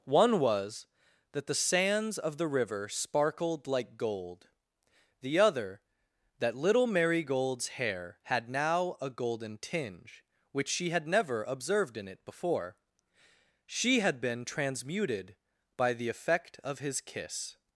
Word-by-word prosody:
One 210 - +7
was, 105 - 0 0.4
that 145 -1 -6
the 145 - -1
sands 205 +6 +3
of 155 -2 -4
the 170 0 0
river 120 -7 -1
sparkled 155 +4 0
like 125 -4 -2
gold; 90 -4 -5 0.7
the 135 +6 +1
other, 105 - +4 0.6
that 120 0 0
little 210 - +5
Marygold's 155 - +2
hair 90 -3 -4
had 115 +1 -1
now 165 +7 +1
a 135 - -4
golden 115 -4 -5
tinge, 115 - -7 0.3
which 140 0 -2
she 175 +4 +1
had 170 -2 0
never 165 - +2
observed 135 - -1
in 105 -3 -8
it 95 - -16
before - - -3 1.0
she 245 +1 +5
had 165 - +2
been 120 -1 -2
transmuted 135 - -3 0.4
by 125 -1 +3
the 120 0 -5
effect 165 +8 -1
of 140 0 -6
his 140 -1 -2
kiss. - - -7
135 Hz, 135 wpm, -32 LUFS, 120-170 Hz, 1.0 s, One